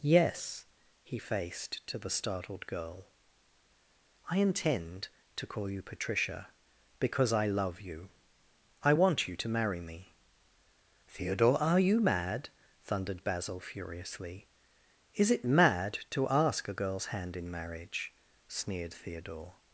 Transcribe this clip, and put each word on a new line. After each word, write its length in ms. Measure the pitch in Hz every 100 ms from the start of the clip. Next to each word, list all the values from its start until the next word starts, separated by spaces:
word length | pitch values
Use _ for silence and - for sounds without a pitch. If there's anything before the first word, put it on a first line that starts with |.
Yes" 600 | 147 170 151 - - - - _ _ _
he 160 | - 117
faced 680 | - 104 90 - - -
to 140 | - 110
the 100 | 98
startled 560 | - - 92 - 95
girl 400 | - 92 82 90 95 _ _ _ _ _ _ _ _ _ _ _ -
"I 60 | 185
intend 720 | 202 - 160 110 82 92 - _ _
to 100 | -
call 240 | - - 98
you 140 | 98
Patricia 640 | - - - 101 - 85 95 _ _ _ _ _
because 320 | 123 - 123
I 140 | 110
love 340 | 107 101 95 85
you. 280 | 95 80 95 _ _ _ _ _ _ _
I 120 | 143
want 360 | 151 190 156 -
you 80 |
to 140 | 87 117
marry 320 | 113 110 87
me." 340 | 85 85 95 _ _ _ _ _ _ _ _ _ _
"Theodore, 520 | - 90 95 117 135
are 200 | 156 180
you 180 | 185 226
mad?" 500 | 196 92 87 117 - _ _ _
thundered 440 | - 101 95 92
Basil 360 | - 90 - 92
furiously. 880 | - 104 87 87 92 - 90 92 - _ _ _ _ _ _
"Is 160 | - 208
it 120 | 240
mad 540 | 123 151 165 90 98 - -
to 180 | - 135
ask 400 | 135 156 - -
a 60 |
girl's 340 | 95 98 95 -
hand 300 | 104 90 90
in 120 | 87
marriage?" 640 | 87 82 82 85 - - _ _ _ _
sneered 440 | - - 92 85
Theodore. 600 | - - 82 82 80 82 - _